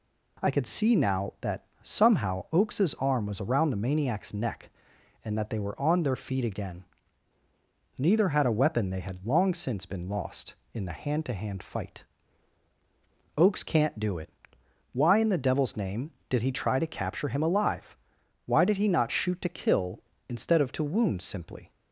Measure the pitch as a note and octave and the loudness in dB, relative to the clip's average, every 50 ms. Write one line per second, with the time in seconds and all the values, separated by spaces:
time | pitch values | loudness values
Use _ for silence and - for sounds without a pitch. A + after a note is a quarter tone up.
0 | _ _ _ _ _ _ _ - - C#3 - C#3+ B2 - - - G#3 A3+ A#3+ F3+ | _ _ _ _ _ _ _ -2 -2 0 0 2 0 0 0 2 4 4 4 4
1 | B2 G2+ F#2+ F#2 G2 - - _ - A2 F#2+ - _ _ _ _ - - - - | 4 2 2 0 -2 -4 -8 _ -4 -4 -4 -4 _ _ _ _ -8 -4 2 4
2 | G#3+ A#3+ A3 C3+ G2+ F#2+ F#2 F#2+ - _ - E3+ A3 G#3+ - - G3+ D#3 - - | 6 6 6 4 2 -2 -2 -4 -4 _ 2 2 2 2 0 0 0 0 0 -2
3 | C3 C#3 C3+ A#2+ G#2 G#2 G2+ - G2+ G2+ B2 C#3 D#3+ D#3 A#2+ G2 G#2 B2+ D3 D#3 | 0 0 0 0 0 -2 -4 -4 -2 0 0 2 2 0 0 0 0 0 0 0
4 | D3 C3 A2 G2+ - - - G2+ A#2 A2+ G2 - - - _ _ _ _ _ _ | 0 0 -2 -2 -4 -6 -4 -2 -2 -2 -4 -6 -16 -20 _ _ _ _ _ _
5 | _ _ _ _ _ A2 G#2+ G#2+ G#2+ - G#2+ G#2+ G2+ G2+ - - C3+ D3+ F3 F3+ | _ _ _ _ _ -2 -2 -2 -2 -2 -2 -2 -2 -4 -4 -2 0 2 2 2
6 | D#3+ C#3 C3 - - - C3 C3 A#2+ A2+ G2 - G2+ F#2+ F2 F2+ F#2 _ _ _ | 2 0 -2 -2 -4 -4 -2 -2 -2 -2 -2 -4 -6 -6 -8 -10 -16 _ _ _
7 | _ _ _ _ _ _ _ _ _ _ _ _ _ _ _ _ _ _ _ - | _ _ _ _ _ _ _ _ _ _ _ _ _ _ _ _ _ _ _ 0
8 | C3 E3 G#3+ A3 G#3 F3 C#3 D3+ C#3 B2 A2 G#2 C3 D#3+ - A#2+ G2+ F#2 F#2 F#2 | 2 2 4 4 2 2 2 2 2 2 2 2 2 2 2 0 0 0 -2 -4
9 | E2+ F2+ F2+ F#2 F#2 G#2+ C3 D#3 F#3+ F#3+ F2 - - C3+ A2+ F#2+ - - G2+ F2+ | -4 -6 -8 -6 -4 0 2 2 2 2 0 -2 -4 -4 -4 -4 -6 -6 -6 -6
10 | F2 F#2 G#2 G2+ - - - - - - - _ _ _ _ A2 G2 F2+ E2+ - | -4 -4 -4 -4 -4 -4 -8 -8 -10 -10 -14 _ _ _ _ -6 -4 -4 -6 -6
11 | - C#3+ D3 D#3 D#3 - A2 F2+ G#2+ G#2 G2 F#2 - - - A2+ F#2+ - _ - | -4 -2 -2 -2 -2 -4 -4 -4 -4 -4 -6 -6 -8 -6 -6 -6 -6 -6 _ -20
12 | - _ _ _ _ _ _ _ _ _ _ _ _ _ _ _ _ _ _ _ | -20 _ _ _ _ _ _ _ _ _ _ _ _ _ _ _ _ _ _ _
13 | _ _ _ _ _ _ _ - E3 G#3 G3 - - - - D#3 D3+ D#3 - G#2+ | _ _ _ _ _ _ _ 4 4 4 4 0 -6 0 2 2 2 2 0 -2
14 | G#2+ G#2+ F#2+ D#2+ D#2 - _ _ - _ - _ _ _ _ _ _ _ - A#2+ | -4 -2 -2 -4 -8 -10 _ _ -20 _ -20 _ _ _ _ _ _ _ -2 2
15 | C#3+ E3 G3 A3 A3 A3 G3+ D#3 B2 B2+ B2+ C#3 C3+ A#2+ - A2 G2 F#2+ F#2+ A2 | 4 4 4 4 4 2 0 2 2 2 2 4 2 0 0 -4 -4 -2 -2 -4
16 | C#3 D3+ _ _ _ _ - A#2+ G#2 C3+ B2+ - - A#2 B2+ C3+ E3 - - - | -6 -6 _ _ _ _ -2 0 0 -2 -4 -2 -2 0 0 0 -2 -4 -4 -4
17 | F#2+ F#2 - - - C3+ A2+ C#3 D#3 E3 F3+ G3+ G#3 B2+ F2 D#2+ - - - _ | -4 -4 -4 -4 -6 -4 -2 -2 -2 0 0 0 0 0 -2 -4 -8 -18 -20 _
18 | _ _ _ _ _ _ _ _ _ - A#2+ C#3 F3 G3 G#3 F#3+ G#3 G#3 F3+ C3+ | _ _ _ _ _ _ _ _ _ 2 4 4 4 4 2 0 2 2 2 2
19 | A#2+ A2+ - - - F3+ F#3 - - E3+ - - - A3+ D#3+ G#2 F#2 F2+ G2+ - | 0 0 -2 -2 -2 -2 -4 -2 -4 -6 -6 -2 0 2 2 2 2 -2 -6 -10
20 | _ _ _ _ _ - A#2+ A#2+ - - E3+ D#3+ C#3+ B2 - - D#3 C#3+ D#3+ A3 | _ _ _ _ _ -8 -6 -6 0 2 4 2 2 0 -2 -4 -4 -2 0 0
21 | A#3+ F3 G#2 F2+ - - - F2+ E2 - G2 - F#2 _ _ _ _ _ | 0 0 0 -2 -2 -4 -4 -4 -8 -10 -14 -14 -16 _ _ _ _ _